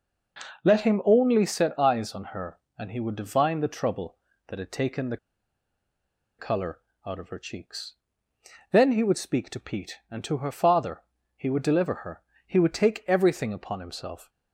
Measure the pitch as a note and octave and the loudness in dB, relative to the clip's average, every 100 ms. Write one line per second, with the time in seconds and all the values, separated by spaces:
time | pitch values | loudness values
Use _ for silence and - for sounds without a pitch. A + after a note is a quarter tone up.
0 | _ _ _ - - - E3+ G#3+ A3+ G#3 | _ _ _ -18 -18 0 4 4 4 2
1 | - A3+ B3+ A3+ G3 - E3 - C#3 A#2+ | 6 6 6 4 2 2 0 4 2 2
2 | G#2 G2 F#2+ G2 F2 - _ - A2 A#2 | -4 -8 -10 -10 -10 -12 _ -14 -10 -6
3 | A2+ G#2+ G2+ C3+ D3+ D#3+ D3 - B2+ G2 | -6 -6 -2 2 2 0 -4 -2 -4 -4
4 | E2+ _ _ _ _ F#2+ F2+ - C3+ - | -10 _ _ _ _ -10 -10 -4 -4 -4
5 | B2+ A#2 _ _ _ _ _ _ _ _ | -6 -8 _ _ _ _ _ _ _ _
6 | _ _ _ _ - G#2 F2+ - _ _ | _ _ _ _ -4 -4 -4 -10 _ _
7 | G2 F#2+ F#2 F#2+ - F#2+ - - - _ | -12 -12 -10 -14 -12 -14 -14 -16 -16 _
8 | _ _ _ _ - - _ G3 C4 A3+ | _ _ _ _ -20 -20 _ 4 6 4
9 | A3 F3+ - C3+ - - - G#2+ F2 - | 2 0 0 -4 -2 -14 -8 -8 -8 -18
10 | _ A2+ - D3 C#3 - E3+ C#3 G#2 D#2+ | _ -12 -6 -4 -4 2 4 4 0 -10
11 | _ _ _ _ C3+ C#3 C#3+ D#3+ F3 G#2 | _ _ _ _ -4 0 2 2 0 -4
12 | F2+ E2+ _ _ _ F#3 E3 - G#3+ A3 | -10 -14 _ _ _ 2 2 4 2 2
13 | - F#3 F#3 E3 A#2+ G2 - F#2+ F2 - | 0 4 4 2 -6 -6 -8 -10 -8 -12
14 | F2 E2+ - _ _ | -12 -12 -18 _ _